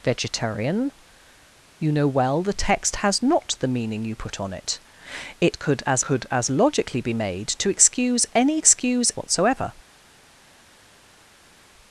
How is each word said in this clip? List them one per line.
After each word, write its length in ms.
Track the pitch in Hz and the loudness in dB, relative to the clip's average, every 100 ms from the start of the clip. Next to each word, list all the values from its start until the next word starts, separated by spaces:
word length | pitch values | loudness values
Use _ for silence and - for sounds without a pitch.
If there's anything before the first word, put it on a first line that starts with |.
VEGETARIAN: 880 | - 120 - - 117 104 120 202 269 - - - - - - - - - | 0 -2 -4 -4 -4 -2 -2 -2 -2 -6 -20 -20 -20 -20 -20 -20 -20 -4
You 120 | 156 | 0
know 160 | 147 143 | 2 2
well 340 | 131 131 147 | 2 2 0
the 120 | 190 | -2
text 440 | - - 196 - - | -2 0 0 0 0
has 240 | 202 196 | 0 2
not 340 | 247 330 - - | 2 2 0 -4
the 80 | 131 | -2
meaning 360 | 123 113 107 | -2 -2 -4
you 120 | 110 | -4
put 240 | 107 110 - | -6 -10 -8
on 120 | 98 | -8
it. 260 | 92 - - - - - - - - | -8 -8 -10 -12 -20 -16 -14 -14 0
It 200 | 175 - | 0 0
could 240 | - 135 - | -2 0 2
as 180 | 131 | 0
could 260 | - 131 - | 2 -2 0
as 200 | 127 120 | -2 0
logically 520 | 135 269 - - 123 | 2 4 2 -2 -4
be 120 | 117 | -2
made 340 | 113 104 90 107 | -2 -2 -4 -6
to 240 | - 196 | -2 -2
excuse 560 | - - - 247 247 - | 4 2 4 0 0 2
any 260 | 233 262 311 | 2 2 4
excuse 560 | - - 247 247 233 - | 4 4 2 0 0 -4
whatsoever. 560 | - - 202 262 104 - - - - - - - - - - - - - - - - - - - - - - | -4 0 2 0 -6 -8 -20 -20 -20 -20 -20 -20 -20 -20 -20 -20 -20 -20 -20 -20 -20 -20 -20 -20 -20 -20 -20